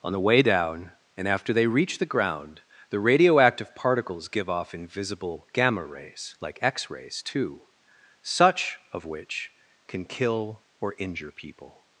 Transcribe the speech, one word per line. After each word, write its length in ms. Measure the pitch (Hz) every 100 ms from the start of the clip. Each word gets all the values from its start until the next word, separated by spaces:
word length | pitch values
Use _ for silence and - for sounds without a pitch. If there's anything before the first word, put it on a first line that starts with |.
On 80 | 82
the 80 | 95
way 220 | 98 123
down, 520 | 127 92 82 82 85 _ _
and 120 | - 95
after 260 | 98 -
they 140 | 113 117
reach 300 | 120 180 -
the 80 |
ground, 560 | 165 120 95 76 76 80 _ - -
the 100 | 104
radioactive 720 | 110 143 175 151 123 - 113
particles 520 | - 127 123 - 85 80
give 220 | 107 95
off 240 | 87 85
invisible 720 | 85 85 101 98 101 92 80 _
gamma 320 | - 127 104
rays 500 | 73 71 73 - - -
like 180 | 78 -
X 280 | 127 - -
rays 320 | 67 64 -
too 420 | - 139 98 69 _ _ _ _ _ _
such 560 | - - 180 - - - _
of 120 | 87
which 460 | 80 78 - - - _ _ _ -
can 180 | 92
kill 580 | 90 - 123 113 107 107 _ _
or 160 | 101 -
injure 340 | 92 82 76
people. 540 | - 78 - 65 - _ _